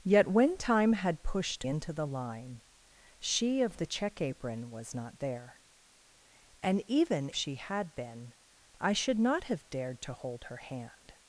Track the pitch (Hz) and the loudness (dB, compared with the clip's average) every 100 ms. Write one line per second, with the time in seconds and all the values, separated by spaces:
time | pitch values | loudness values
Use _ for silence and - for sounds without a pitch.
0 | 185 208 175 196 277 370 - 220 220 214 | 8 6 8 6 6 4 2 4 6 4
1 | 185 160 - 196 - - 131 147 - 156 | 2 0 0 0 -2 -4 -2 -2 -4 -4
2 | 147 135 123 113 127 117 - - - - | -4 -4 -6 -8 -12 -14 -16 -20 -20 -20
3 | - - - - 233 262 240 - 165 - | -20 -10 -2 0 2 2 0 0 -6 -2
4 | 208 - 147 127 123 113 120 113 113 123 | -4 -2 -4 -4 -6 -6 -8 -10 -8 -8
5 | 117 - 139 120 123 - _ _ _ _ | -10 -6 -6 -6 -10 -20 _ _ _ _
6 | _ _ _ - - - 190 196 - 277 | _ _ _ -20 -20 -4 0 0 2 2
7 | 330 156 139 - - 135 - 202 185 - | 4 2 -2 -4 -6 -8 -4 -4 -4 -8
8 | 120 117 120 - _ _ - - 185 208 | -10 -12 -16 -18 _ _ -20 -2 0 2
9 | - 220 233 320 - 196 - 135 127 123 | 2 4 4 2 0 -4 -4 -6 -6 -8
10 | - 127 131 120 - 127 - 131 113 - | -10 -8 -8 -8 -10 -14 -10 -10 -10 -16
11 | - - | -20 -20